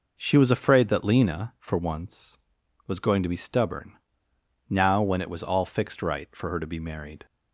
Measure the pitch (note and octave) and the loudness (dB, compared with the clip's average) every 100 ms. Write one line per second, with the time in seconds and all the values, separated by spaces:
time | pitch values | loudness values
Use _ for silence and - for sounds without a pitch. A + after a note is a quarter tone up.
0 | _ _ - D3 B2+ B2 - C3 A2 G#2 | _ _ 2 4 6 4 4 4 4 0
1 | G2+ B2 G#2+ D#2 A2 _ - F2+ E2+ D#2+ | 2 4 4 0 -8 _ -4 -2 -2 -6
2 | F#2 - - _ _ _ _ _ - F2 | -8 -14 -18 _ _ _ _ _ -10 -4
3 | A2 G2 F2+ F2 - B2 A2 C#2+ - _ | 0 2 0 -4 -2 -2 0 -4 -12 _
4 | _ _ _ _ _ _ _ F#2+ F#2+ G2 | _ _ _ _ _ _ _ 2 4 4
5 | G2+ F#2 E2+ E2+ - F#2 F2+ - - - | 2 -2 -4 -8 -2 -2 0 -4 -6 -4
6 | F2 D2 - - E2 E2+ D#2 E2 D#2+ D#2 | -4 -4 -8 -10 -6 -6 -6 -8 -8 -10
7 | D2 D2+ - _ _ | -12 -16 -20 _ _